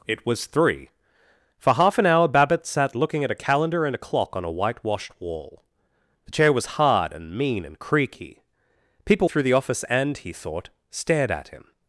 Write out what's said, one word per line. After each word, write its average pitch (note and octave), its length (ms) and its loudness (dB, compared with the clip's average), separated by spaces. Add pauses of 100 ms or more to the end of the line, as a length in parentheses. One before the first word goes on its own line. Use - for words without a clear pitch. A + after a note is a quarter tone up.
It - 180 -4
was A#2 200 -2
three. G#2 440 0 (680)
For - 160 2
half F3+ 240 4
an G#3+ 80 2
hour E3+ 220 4
Babbitt C#3+ 380 2
sat C#3 300 -2
looking D3+ 280 -2
at A#2+ 80 -4
a G2+ 100 -6
calendar D#3+ 440 0
and C3+ 100 -4
a - 80 -12
clock A#2 320 -2
on F#2 80 -4
a E2+ 80 -6
whitewashed G2+ 680 -4
wall. E2 440 -10 (640)
The - 60 -18
chair D3+ 220 4
was - 240 -2
hard G#2+ 360 2
and E2 240 -12
mean A#2+ 280 -2
and D2+ 120 -16
creaky. - 680 -4 (640)
People G3+ 240 4
through D3+ 140 0
the B2+ 100 2
office C3 360 0
and, C3+ 280 0
he E2+ 160 -12
thought, - 380 -10 (200)
stared C#3+ 400 0
at D2+ 180 -6
him. - 180 -20 (220)